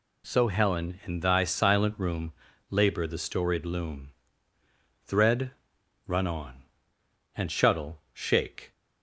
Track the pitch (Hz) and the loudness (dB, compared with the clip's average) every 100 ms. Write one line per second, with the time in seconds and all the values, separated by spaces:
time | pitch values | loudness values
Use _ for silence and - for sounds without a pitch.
0 | _ _ - 127 120 92 104 87 85 87 | _ _ -2 0 2 2 2 2 -4 -8
1 | - 85 92 92 92 - 101 101 104 101 | -6 -2 2 2 0 2 4 4 2 -2
2 | 90 82 80 - - _ _ 101 104 90 | -4 -2 -6 -10 -20 _ _ 2 2 2
3 | 82 82 - 98 87 87 85 87 82 71 | -4 -6 -4 -2 -2 -2 -2 -4 -6 -8
4 | 69 _ _ _ _ _ _ _ _ _ | -14 _ _ _ _ _ _ _ _ _
5 | - 101 110 123 127 _ _ _ _ _ | -2 4 4 2 -4 _ _ _ _ _
6 | - 90 92 82 69 65 _ _ _ _ | -4 -2 -2 -4 -8 -16 _ _ _ _
7 | _ _ _ - 90 - 120 85 76 80 | _ _ _ -6 -6 2 2 2 -4 -12
8 | _ - - 110 - - - _ _ _ | _ -14 0 0 0 -12 -20 _ _ _